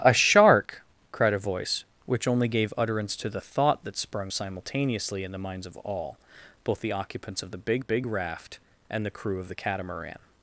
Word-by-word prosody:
"A 130 - +10
shark!" 205 - +8 0.3
cried 110 -2 +3
a - - +2
voice, 95 -2 -2 0.2
which 125 0 -1
only 125 -1 +3
gave 110 -3 0
utterance 110 -3 -1
to - - -5
the - - -6
thought - - +1
that - - -10
sprung 100 -2 -4
simultaneously 100 +1 -3
in 95 - -8
the 95 - -9
minds 95 -1 -8
of 90 - -14
all, - - -7 0.5
both - - -1
the 110 - -3
occupants 95 0 -5
of 90 - -13
the - - -8
big 115 +8 -2
big 125 -1 -2
raft, 90 -8 -5 0.3
and 110 0 -3
the 105 - -3
crew 100 -1 -5
of 90 -1 -9
the 95 - -9
Catamaran. 90 -4 -6
105 Hz, 195 wpm, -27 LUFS, 95-115 Hz, 0.5 s, A